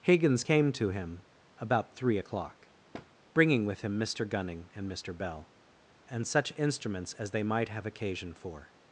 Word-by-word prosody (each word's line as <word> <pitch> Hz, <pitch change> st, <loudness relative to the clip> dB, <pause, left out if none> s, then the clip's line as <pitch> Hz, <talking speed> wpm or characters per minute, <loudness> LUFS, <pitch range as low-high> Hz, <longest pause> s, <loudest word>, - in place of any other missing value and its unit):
Higgins 165 Hz, -9 st, +6 dB
came 150 Hz, +1 st, +5 dB
to 110 Hz, -7 st, 0 dB
him 90 Hz, -2 st, -7 dB, 0.3 s
about -, -, 0 dB
three 120 Hz, -6 st, +2 dB
o'clock, 95 Hz, -, -7 dB, 0.7 s
bringing 155 Hz, -9 st, +7 dB
with 100 Hz, -2 st, -3 dB
him 105 Hz, -2 st, -3 dB
Mister 110 Hz, +1 st, -1 dB
Gunning 90 Hz, -5 st, -5 dB
and 100 Hz, -2 st, -8 dB
Mister 95 Hz, 0 st, -7 dB
Bell, 85 Hz, -4 st, -8 dB, 0.6 s
and 115 Hz, -1 st, -4 dB
such 150 Hz, 0 st, +2 dB
instruments 135 Hz, -, -2 dB
as 105 Hz, -3 st, -7 dB
they 110 Hz, -, 0 dB
might 110 Hz, +2 st, +1 dB
have 110 Hz, 0 st, -8 dB
occasion 100 Hz, -5 st, -5 dB
for. 80 Hz, -3 st, -14 dB
105 Hz, 160 wpm, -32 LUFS, 95-120 Hz, 0.7 s, bringing